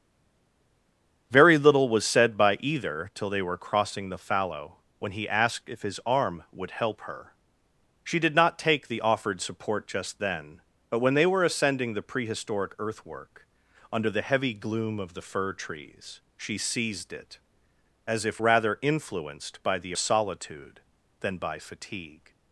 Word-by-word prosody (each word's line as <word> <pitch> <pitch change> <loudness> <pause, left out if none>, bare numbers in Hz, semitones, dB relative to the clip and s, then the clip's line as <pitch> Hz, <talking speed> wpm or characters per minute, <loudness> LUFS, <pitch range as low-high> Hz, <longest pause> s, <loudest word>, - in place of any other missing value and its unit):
Very 150 +5 +10
little 140 -3 +6
was 110 -2 +2
said 115 -3 +5
by 100 -1 +6
either 140 - -4
till 105 - -5
they 100 0 -2
were 90 -1 -5
crossing 105 -1 -2
the 90 -2 -9
fallow, 95 -2 -4 0.2
when 105 - -7
he 105 +1 -6
asked 115 0 +1
if - - -12
his 100 -4 -6
arm 115 - 0
would - - -9
help - - -4
her. - - -13 0.7
She 170 - -1
did 165 -2 +2
not 165 +1 +5
take 155 -4 +2
the 115 -2 -5
offered 110 -4 0
support - - -5
just - - -6
then; 80 -7 -5 0.3
but 115 - -1
when 130 +3 +3
they 155 +3 +6
were 185 0 +3
ascending 140 -7 +1
the 105 -2 -6
prehistoric 110 -5 -5
earthwork, 110 +1 -11 0.5
under 110 -1 -1
the - - -2
heavy 135 -3 0
gloom 110 0 -5
of 90 -3 -9
the - - -12
fir 95 0 -4
trees, - - -13 0.2
she - - -6
seized 110 -7 -3
it, - - -15 0.7
as 110 -1 -2
if 110 0 -3
rather 115 -2 +4
influenced 140 - -4
by 95 - 0
the 90 0 -10
solitude 110 -1 -2 0.4
than 95 -3 -4
by - - -6
fatigue. 80 -6 -14
110 Hz, 155 wpm, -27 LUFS, 100-135 Hz, 0.7 s, Very